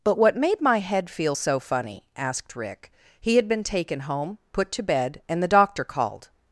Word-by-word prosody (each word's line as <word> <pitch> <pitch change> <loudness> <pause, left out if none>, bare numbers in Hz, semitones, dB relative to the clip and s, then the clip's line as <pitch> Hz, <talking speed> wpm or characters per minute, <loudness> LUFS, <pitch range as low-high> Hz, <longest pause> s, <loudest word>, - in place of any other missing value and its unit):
"But 210 -1 +3
what 220 -2 +6
made 325 - +1
my 250 -6 +5
head 190 -2 -2
feel 155 -6 -2
so 140 -1 0
funny?" 125 -6 -5
asked 130 -3 -5
Rick, - - -10 0.3
he 230 +1 +2
had 245 -3 +5
been 225 -2 0
taken 175 -8 -3
home, 145 +8 -5
put 195 -1 -2
to 245 - -3
bed 140 - -1
and 165 +2 -2
the 180 - +1
doctor 200 0 +6
called. - - -4
185 Hz, 205 wpm, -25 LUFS, 140-215 Hz, 0.3 s, what